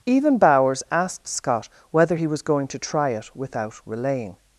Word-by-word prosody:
Even 270 +1 +4
Bowers 135 -7 +6
asked 175 +3 -1
Scott - - -2 0.2
whether 165 +2 +4
he 165 -1 -1
was 155 -2 -3
going 145 -3 0
to 135 - -9
try 145 0 -1
it 110 -2 -7
without 120 -4 -7
relaying. 120 -3 -5
140 Hz, 170 wpm, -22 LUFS, 130-165 Hz, 0.2 s, Bowers